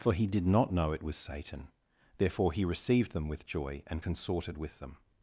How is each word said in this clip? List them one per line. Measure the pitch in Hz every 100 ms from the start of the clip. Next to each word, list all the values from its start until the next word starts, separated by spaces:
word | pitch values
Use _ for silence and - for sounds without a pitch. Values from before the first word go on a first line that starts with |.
For | 120
he | 87
did | 107 104 90
not | 104 -
know | 90 78
it | 78
was | 78
Satan; | 73 - 73 - 69 67 _ _ _ _ -
therefore | 95 - 90
he | 80
received | 90 85 - 123 110
them | 85 76
with | 76
joy | - 82 69 69
and | - 80
consorted | 90 82 - 90 87 76
with | 78 -
them. | 69 69 _ _